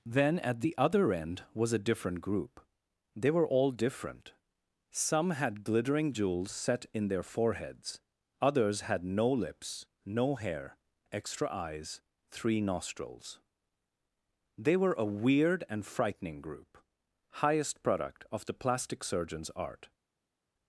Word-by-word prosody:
Then 140 +8 +4
at 125 -6 -2
the 160 - +1
other 205 -3 +5
end 85 +2 -5
was 115 +1 +1
a 115 - +4
different 100 -5 -1
group. 95 +1 -4 0.5
They 140 - +3
were 165 -1 +4
all 135 +1 +4
different. 115 - -4 0.6
Some 160 +3 +2
had 120 -10 -2
glittering 140 +8 +2
jewels 95 -3 -1
set 125 0 -1
in 105 -2 -1
their 95 -3 0
foreheads, 110 - -2 0.4
others 105 0 +4
had 90 -1 -1
no 105 +6 +2
lips, 135 - -3 0.2
no 120 +7 +1
hair, 105 - -6 0.3
extra - - -3
eyes, 75 -1 -7 0.3
three 110 -2 0
nostrils. 90 -10 -5 1.2
They 155 +11 +5
were 185 -2 +4
a 110 - 0
weird 135 - +4
and 105 -2 -5
frightening 75 -3 -3
group, - - -13 0.6
highest 150 -1 +2
product 70 - -1
of - - -6
the - - -5
plastic 125 -2 -1
surgeon's 80 -2 -3
art. - - -8
115 Hz, 130 wpm, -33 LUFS, 95-140 Hz, 1.2 s, other